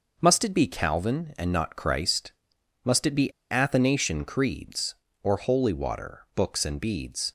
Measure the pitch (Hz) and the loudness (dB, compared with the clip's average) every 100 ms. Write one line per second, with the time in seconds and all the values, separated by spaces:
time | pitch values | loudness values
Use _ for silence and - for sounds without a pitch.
0 | _ _ 165 175 226 190 127 - 80 80 | _ _ 4 4 2 2 2 2 0 0
1 | 104 143 165 - 87 87 78 - - 67 | 0 -2 -6 -4 0 0 -2 -4 -2 0
2 | - - - _ _ _ _ _ 123 120 | -2 -4 -6 _ _ _ _ _ 0 0
3 | 156 135 135 - _ 123 139 131 127 139 | 0 0 -2 -4 _ 0 2 4 4 2
4 | - - 143 - 135 71 - - - - | 0 -4 -4 -2 -2 -2 -10 -8 -8 -10
5 | _ _ 98 98 - 131 123 78 67 57 | _ _ -2 0 2 2 2 0 -4 -6
6 | - - _ - 95 - 78 71 113 80 | -10 -16 _ -2 0 0 -4 -4 -4 -4
7 | 64 - - | -6 -8 -6